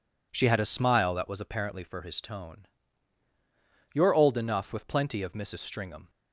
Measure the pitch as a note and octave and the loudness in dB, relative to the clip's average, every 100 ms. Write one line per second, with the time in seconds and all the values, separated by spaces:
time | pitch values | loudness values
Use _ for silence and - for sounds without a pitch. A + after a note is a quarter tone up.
0 | _ _ _ - B2 A2+ G#2+ - B2 A#2+ | _ _ _ 2 4 4 2 2 4 4
1 | F2+ F2+ F#2 G2 G2+ A2+ G#2 F#2+ F2 F#2 | 2 0 -4 -8 -6 -6 -6 -8 -10 -10
2 | F2 - - G#2 E2 - _ _ _ _ | -8 -10 -10 -12 -12 -18 _ _ _ _
3 | _ _ _ _ _ _ _ _ _ C#3 | _ _ _ _ _ _ _ _ _ 2
4 | F#3+ D#3 D3 A#2+ A2+ G#2 - A2+ - C#3+ | 4 6 6 4 -2 -2 -4 -10 -2 -2
5 | C#3+ G#2+ F#2 G#2 G2+ G#2 - - F#2+ D2+ | -2 -4 -6 -6 -8 -8 -8 -8 -10 -12
6 | E2+ _ _ | -18 _ _